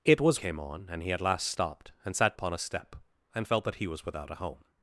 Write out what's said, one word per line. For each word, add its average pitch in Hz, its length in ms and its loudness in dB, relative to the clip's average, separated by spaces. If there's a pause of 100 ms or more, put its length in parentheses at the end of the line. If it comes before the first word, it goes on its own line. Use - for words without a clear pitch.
It 156 160 8
was 151 220 4
came 82 220 -4
on, 76 300 -8
and 85 120 -4
he 90 100 -2
at 90 80 0
last 92 280 2
stopped, - 460 -4 (120)
and 95 100 -4
sat 110 200 4
upon 90 200 -4
a 85 60 -4
step, - 380 -8 (400)
and 113 120 -4
felt 110 160 0
that 104 120 -4
he 101 100 -4
was 80 180 -6
without 78 280 -8
a 82 40 -8
home. 87 280 -8 (180)